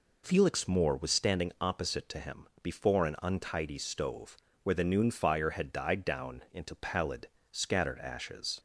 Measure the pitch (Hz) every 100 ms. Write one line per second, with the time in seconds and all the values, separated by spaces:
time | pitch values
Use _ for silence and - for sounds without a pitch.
0 | _ _ - 185 185 - - 90 80 67
1 | 80 - 107 95 87 - 90 - 92 -
2 | - 78 71 - - _ 87 - 107 98
3 | 80 76 90 92 - 82 78 73 - -
4 | 71 - - - _ _ 95 90 87 95
5 | 117 - 82 78 78 - 71 69 71 98
6 | 92 67 65 62 - 90 82 - - 90
7 | 78 62 - _ _ - - 98 76 62
8 | 64 62 - 50 - -